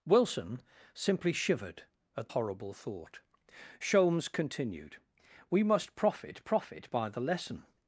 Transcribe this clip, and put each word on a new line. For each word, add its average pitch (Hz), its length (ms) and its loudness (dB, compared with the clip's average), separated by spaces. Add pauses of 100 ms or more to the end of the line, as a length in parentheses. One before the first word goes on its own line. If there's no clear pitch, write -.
Wilson 131 580 2 (320)
simply 180 360 0
shivered 107 520 -2 (340)
at - 140 -8
horrible 101 460 -4
thought. 92 480 -10 (580)
Sholmes 175 500 4
continued: 107 680 -4 (520)
"We 202 140 4
must 214 320 2
profit - 480 -2
profit - 460 -2
by 113 180 0
the 107 120 -6
lesson. 139 480 -4 (200)